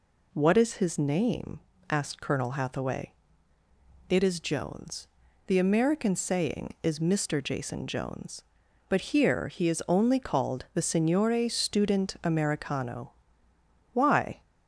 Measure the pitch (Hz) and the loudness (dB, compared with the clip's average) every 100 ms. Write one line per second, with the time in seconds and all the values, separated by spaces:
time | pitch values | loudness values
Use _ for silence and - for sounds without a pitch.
0 | _ _ _ 156 151 202 233 - 175 - | _ _ _ 2 4 6 4 0 -2 0
1 | 143 156 233 - - - _ _ _ 151 | 0 2 0 -2 -6 -12 _ _ _ -2
2 | 139 - - 139 120 135 131 139 131 123 | -2 -10 -2 -2 0 -4 -4 -2 -4 -4
3 | - _ _ _ _ _ _ _ _ - | -8 _ _ _ _ _ _ _ _ -20
4 | - 180 190 175 - 139 73 - - - | 0 2 2 -2 -4 -4 -4 -10 -12 -14
5 | - _ _ _ - 185 185 214 262 311 | -16 _ _ _ 0 2 4 2 2 0
6 | 214 175 - 185 156 - - - 160 156 | 0 -2 -2 0 0 -4 -10 -4 -4 0
7 | 165 196 - 151 143 - - 127 131 123 | 0 0 0 -4 -4 -6 -6 -8 -6 -6
8 | 62 - - - _ _ _ _ _ 185 | -6 -10 -12 -16 _ _ _ _ _ -2
9 | - 294 233 127 165 - 170 165 - 180 | 0 2 4 2 -4 -2 -2 0 2 2
10 | 233 262 - 143 120 127 - 175 - 170 | 4 2 0 -2 0 -4 -4 -4 0 2
11 | 160 180 220 233 233 - - 208 208 196 | 2 2 2 0 -2 -2 0 0 2 2
12 | 190 - 170 160 151 151 - 139 123 120 | 0 -2 0 2 2 -2 -4 -4 -4 -8
13 | 131 _ _ _ _ _ _ _ _ 240 | -12 _ _ _ _ _ _ _ _ 2
14 | 285 151 - - _ _ | 4 4 2 -10 _ _